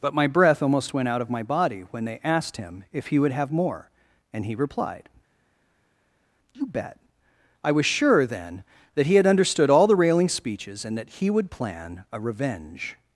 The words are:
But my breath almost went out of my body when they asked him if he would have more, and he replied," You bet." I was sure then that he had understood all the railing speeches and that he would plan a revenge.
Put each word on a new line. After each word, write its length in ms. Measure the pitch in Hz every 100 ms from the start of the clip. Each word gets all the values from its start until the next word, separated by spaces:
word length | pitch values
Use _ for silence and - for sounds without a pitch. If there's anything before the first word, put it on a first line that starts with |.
But 140 | 143
my 100 | 147
breath 380 | 143 156 175 147
almost 320 | 143 139 -
went 120 | 139 123
out 140 | 120
of 80 | 117
my 140 | 120
body 420 | 110 151 175 101 90
when 140 | 120
they 140 | 113 113
asked 340 | 151 165 - -
him 260 | 90 92 -
if 160 | 151 -
he 120 | 147
would 120 | 143
have 200 | 131 139
more, 400 | 160 180 107 - _ _ _ _
and 120 | 110
he 100 | 104
replied," 540 | 110 139 - 202 90 - _ _ _ _ _ _ _ _ _ _ _ _ _ _
You 120 | 254 262
bet." 320 | 123 135 - _ _ _ _ _ _
I 80 | 151
was 140 | 151 143
sure 400 | - 294 196 127
then 380 | 104 87 90 - _ _
that 120 | - 143
he 80 |
had 120 | 196 190
understood 440 | 190 180 - 139
all 160 | 143 202
the 100 | 196
railing 320 | 170 170 180
speeches 560 | - 127 104 - 101
and 120 | 110 113
that 100 | 113
he 220 | - 190
would 200 | 208 190
plan 540 | - 110 82 85 87 101
a 80 | 110
revenge. 760 | 113 107 139 95 78 85 - - _